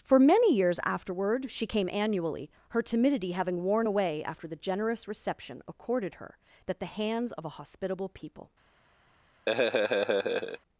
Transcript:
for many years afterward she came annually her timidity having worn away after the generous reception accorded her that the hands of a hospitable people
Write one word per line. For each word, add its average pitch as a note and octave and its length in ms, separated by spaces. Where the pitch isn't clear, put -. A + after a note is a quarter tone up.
for C4+ 160
many F4+ 340
years F3+ 300
afterward G3 680
she - 160
came G3+ 220
annually F3+ 600
her A#3 120
timidity A#3 500
having F3+ 320
worn G#3+ 240
away F#3+ 380
after D#3+ 240
the D#3+ 80
generous G#3+ 500
reception - 640
accorded G#3 480
her - 220
that F3+ 140
the F#3 60
hands A3 480
of E3+ 100
a D3+ 120
hospitable F#3 520
people - 420